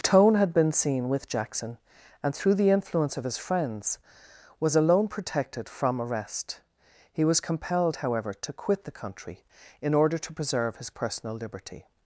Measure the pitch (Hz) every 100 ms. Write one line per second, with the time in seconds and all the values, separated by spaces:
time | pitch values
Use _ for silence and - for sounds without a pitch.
0 | - 190 208 214 196 165 156 151 147 131
1 | 123 135 - 120 110 - 113 117 _ -
2 | - _ 143 - 196 196 196 196 - 170
3 | 147 - 123 - - 180 139 107 - -
4 | _ - - - - _ 156 156 156 180
5 | 214 - 180 156 131 - 107 - 131 123
6 | 120 113 104 - - - _ _ _ _
7 | _ - 156 165 - 165 - 180 170 156
8 | 135 113 107 98 - - - 196 - -
9 | 107 - - 87 _ - - _ 147 147
10 | 151 160 - 160 147 127 117 - 120 -
11 | 113 - 113 113 113 95 - 90 - _